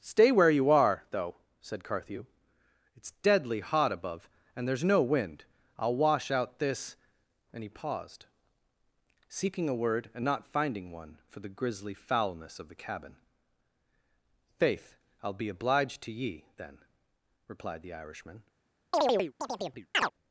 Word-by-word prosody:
"Stay 230 +4 +7
where 180 -9 +8
you 145 -2 +5
are, 150 -2 +6
though," - - -4 0.3
said - - -9
Carthew. - - -6 0.7
"It's - - -10
deadly 165 - +4
hot 155 +7 +2
above, 85 -1 -8 0.3
and 125 - -5
there's 130 +4 -1
no 195 +2 +6
wind. 105 - -1 0.3
I'll 120 - 0
wash 150 -1 +3
out 125 +1 -1
this" 135 -5 -2 0.6
and 115 -2 -10
he 105 - -10
paused, - - -8 1.0
seeking 190 -4 -2
a 130 - -1
word 115 -1 -1
and 120 +1 -6
not 140 -5 0
finding 125 -12 -2
one 80 -2 -16
for - - -16
the 100 -1 -13
grisly 105 -5 -5
foulness 95 - -3
of - - -14
the - - -19
cabin. - - -10 1.4
"Faith, - - 0 0.3
I'll 100 - -4
be 105 +2 -6
obliged 130 +7 0
to 115 - -9
ye, 110 -10 -7
then," - - -16 0.6
replied 80 - -10
the 90 0 -13
Irishman. 80 +7 -15
120 Hz, 135 wpm, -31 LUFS, 100-145 Hz, 1.4 s, where